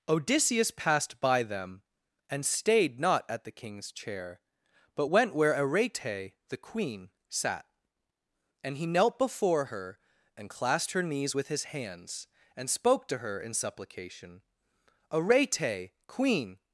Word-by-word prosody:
Odysseus 230 - +4
passed 150 -7 0
by 130 -2 +4
them, 95 -3 -9 0.5
and 140 0 -4
stayed 205 - +3
not 180 +4 +3
at 115 -1 -6
the 110 - -13
King's 105 -3 -12
chair, 90 -3 -10 0.5
but - - 0
went - - +4
where 150 0 +4
Arete, 140 - -1
the - - -11
Queen, 115 - -7 0.2
sat. - - -2 1.0
And 135 +1 -6
he 170 +3 -4
knelt 200 +8 +3
before 200 - +1
her 95 -7 -11 0.4
and - - -14
clasped 170 - 0
her 185 -1 +1
knees 140 -4 -2
with 140 0 -3
his 150 -2 -2
hands 110 - -9 0.3
and 125 +1 -5
spoke 255 +3 +3
to 140 - -3
her 100 -5 -7
in 115 0 -10
supplication: 90 -2 -7 0.7
'Arete, 160 - +2 0.2
Queen! 230 - 0
140 Hz, 135 wpm, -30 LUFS, -, 1.0 s, Odysseus